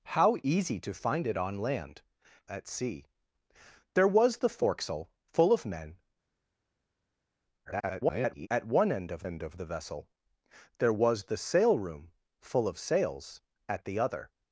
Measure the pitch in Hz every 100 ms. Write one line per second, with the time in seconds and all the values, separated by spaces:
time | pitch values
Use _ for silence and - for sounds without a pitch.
0 | - 160 190 240 135 175 185 95 101 95
1 | 117 151 135 95 92 101 117 127 71 -
2 | _ _ _ _ - 98 - - 123 78
3 | - _ _ _ _ _ - - _ -
4 | 190 202 247 - 240 - 110 87 - 78
5 | 80 _ _ - 175 233 - 82 78 87
6 | _ _ _ _ _ _ _ _ _ _
7 | _ _ _ _ _ _ - 92 92 92
8 | 127 95 127 71 80 120 110 139 208 113
9 | 87 85 92 82 80 85 82 82 - 73
10 | - _ _ _ _ - - _ 120 107
11 | 117 113 - 107 - 170 233 151 92 76
12 | 85 _ _ _ - 131 107 85 - 175
13 | 127 67 - - _ _ - 95 - 98
14 | 123 80 - _ _